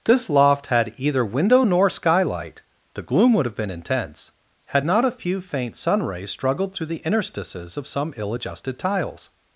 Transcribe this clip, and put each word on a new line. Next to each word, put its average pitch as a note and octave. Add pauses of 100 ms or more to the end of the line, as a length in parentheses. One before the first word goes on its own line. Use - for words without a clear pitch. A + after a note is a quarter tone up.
This A#3+
loft C#3+
had A#2
either C3+
window F3
nor F#3
skylight, B2 (320)
the G2
gloom F#3+
would D3+
have G#2+
been G#2
intense, F2 (360)
had C#3+
not F#3+
a B3
few F#3
faint B2
sun G3
rays G2
struggled D#3+
through D#3+
the D#3+
interstices F#2+
of C#3+
some D3+
ill G#2+
adjusted A#2
tiles. F3 (240)